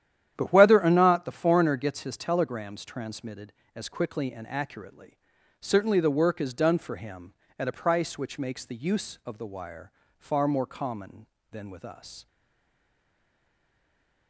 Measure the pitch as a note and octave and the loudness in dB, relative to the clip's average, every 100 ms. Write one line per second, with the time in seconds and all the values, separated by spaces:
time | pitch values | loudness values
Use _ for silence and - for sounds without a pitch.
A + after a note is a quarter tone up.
0 | _ _ _ - B2+ F#3 G3+ G#3+ E3+ F3+ | _ _ _ -8 4 8 10 8 6 6
1 | F#3 F3 C3 - F3 E3+ E3 C3+ C#3+ - | 6 4 -2 -2 2 4 4 0 -4 -4
2 | C#3 - - F3 D#3+ A#2+ G2+ G#2 - B2+ | -12 -10 -2 -2 -2 -4 -10 -12 -12 -10
3 | A2 G#2+ A2+ G2+ G#2 _ _ - - - | -10 -10 -14 -14 -18 _ _ -14 -12 -4
4 | E3+ - C3 A#2+ A2 C#3 C#3 - F#2 - | -4 -2 -6 -8 -10 -8 -8 -10 -16 -20
5 | - _ _ _ _ _ - G3 G#3+ G3 | -20 _ _ _ _ _ 0 0 4 2
6 | D#3+ C#3 E3+ - C#3 B2 D#3+ E3+ - G2+ | 2 2 0 0 -6 0 2 2 -4 -12
7 | A2 F#2 F2+ _ _ - C3 - F3 E3+ | -10 -14 -18 _ _ -6 -6 -2 0 0
8 | D#3+ - C3+ - C3 C3 - A#2 D3+ G#3 | -2 -8 -10 -6 -8 -8 -12 -8 -2 -2
9 | - - - G#2+ A2 G2 F2 E2 F#2 _ | -4 -14 -14 -12 -12 -10 -12 -14 -18 _
10 | _ _ - D3 D3 C#3 B2 - C3+ A2 | _ _ -4 0 0 0 -4 -6 -8 -8
11 | F#2+ G#2 A2 _ _ A2 G2+ F#2 G#2+ - | -14 -18 -20 _ _ -14 -12 -14 -16 -16
12 | - - - _ _ _ _ _ _ _ | -20 -20 -20 _ _ _ _ _ _ _
13 | _ _ _ _ _ _ _ _ _ _ | _ _ _ _ _ _ _ _ _ _
14 | _ _ | _ _